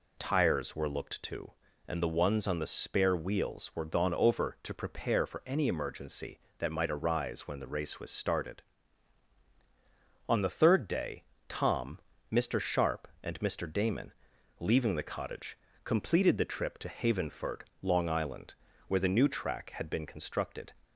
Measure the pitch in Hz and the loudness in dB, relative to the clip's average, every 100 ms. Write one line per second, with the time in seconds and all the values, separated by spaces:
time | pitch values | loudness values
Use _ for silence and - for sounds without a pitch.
0 | _ _ - 98 87 71 65 - 76 71 | _ _ 0 4 4 2 -2 -4 -2 -2
1 | - - - 58 50 _ _ _ - 87 | -4 -8 -8 -8 -10 _ _ _ -6 0
2 | 82 80 90 110 104 87 76 - - 98 | 2 4 4 4 2 0 0 0 0 2
3 | 95 90 85 101 65 52 - - 80 87 | 4 2 0 0 0 -4 -8 -6 -2 2
4 | 92 - 117 110 71 - - - - - | 2 6 4 4 -4 -4 -10 -6 -6 -6
5 | - 107 76 - - 143 139 82 71 - | 0 0 0 -6 -6 -2 0 0 -4 -6
6 | 71 - 55 - _ _ 82 78 82 76 | -8 -8 -8 -12 _ _ -4 0 -2 0
7 | 82 80 67 60 - 71 65 73 76 - | 0 0 -2 -6 -8 -8 -6 -4 -4 -6
8 | - - - 82 60 57 _ _ _ _ | -6 -4 0 0 -2 -12 _ _ _ _
9 | _ _ _ _ _ _ _ _ _ _ | _ _ _ _ _ _ _ _ _ _
10 | _ _ - 113 95 - 160 185 101 65 | _ _ 0 2 2 4 6 6 2 -4
11 | 57 55 _ _ _ - 135 76 62 78 | -4 -10 _ _ _ 0 0 0 -2 -10
12 | _ _ _ 113 - 107 - - 98 60 | _ _ _ 0 2 -2 0 2 2 0
13 | - - - 85 104 - 82 87 113 71 | -10 -10 -8 -2 -2 -2 -4 0 0 -2
14 | 50 _ - _ _ _ 87 127 120 80 | -8 _ -20 _ _ _ 2 4 4 0
15 | - - 67 53 - - _ _ - 110 | -2 -6 -6 -8 -10 -16 _ _ -2 -2
16 | - 180 185 104 90 - 80 - 85 - | 2 4 4 2 -2 -2 -4 -4 -10 -2
17 | 117 98 80 - 69 60 - _ 92 90 | 0 2 -2 -4 -6 -6 -12 _ 2 2
18 | 85 80 76 52 50 - _ _ - 95 | 4 0 0 -6 -14 -20 _ _ -2 2
19 | 90 98 139 - - 58 - - 80 82 | 4 4 4 2 -4 -6 -8 -8 -4 -4
20 | 78 - - - 95 - - - _ | -6 -10 -4 -2 -2 -6 -14 -18 _